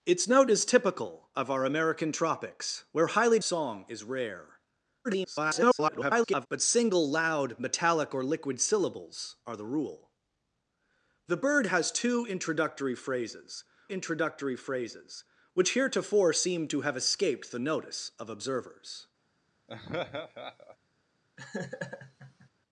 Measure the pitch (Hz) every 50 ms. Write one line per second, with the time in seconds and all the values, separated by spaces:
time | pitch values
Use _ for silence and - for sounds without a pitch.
0 | _ 170 180 175 - 196 247 277 269 247 214 - - - - 240 - 190 - -
1 | 117 92 82 - _ _ _ 139 131 117 139 131 131 135 143 160 160 160 151 -
2 | 170 156 139 - 170 160 139 - - 95 - _ - - - - - _ - 147
3 | 165 - - 208 233 240 226 220 180 - 175 165 151 127 107 95 87 - 117 104
4 | 107 110 131 131 123 107 95 87 76 - - _ _ _ _ _ _ _ _ _
5 | _ 247 190 196 185 - - 147 151 156 156 160 214 240 254 - 151 151 - -
6 | 131 139 220 240 233 - 185 139 120 _ 143 135 - - - 240 240 220 185 180
7 | 160 139 143 160 165 165 160 147 139 123 110 113 120 127 - - 170 170 170 156
8 | 143 - - 135 131 135 160 156 - 139 131 117 - - 214 214 170 123 95 101
9 | 87 80 - - - - - _ _ 120 117 101 104 110 135 156 135 98 80 -
10 | - _ _ _ _ _ _ _ _ _ _ _ _ _ _ _ _ _ _ _
11 | _ _ _ _ _ - 175 160 - 277 294 294 240 180 185 175 151 - - -
12 | - 240 247 240 240 226 190 180 - 165 160 151 160 143 - - 139 135 123 -
13 | - 143 131 123 117 101 101 90 90 - - - - _ _ _ _ - 202 185
14 | - - 165 151 165 151 - - 139 139 127 120 - - 135 127 120 107 - 92
15 | 73 - - - - _ _ _ _ _ _ 180 185 - - 240 269 254 - 202
16 | 170 - 208 208 190 165 147 - - 180 180 170 160 143 - 143 - 147 127 127
17 | - - - - 196 165 123 - - - - 120 123 151 160 123 - - - -
18 | - - _ - 117 107 110 101 107 131 135 123 104 - - - - - - -
19 | - _ _ _ _ _ _ _ _ _ _ _ _ _ 113 110 - - - 175
20 | 156 - 135 143 165 - _ 120 135 127 - _ - - - _ _ _ _ _
21 | _ _ _ _ _ _ _ - - - - 196 180 - - - - - - -
22 | - - _ _ - - _ _ - _ _ _ _ _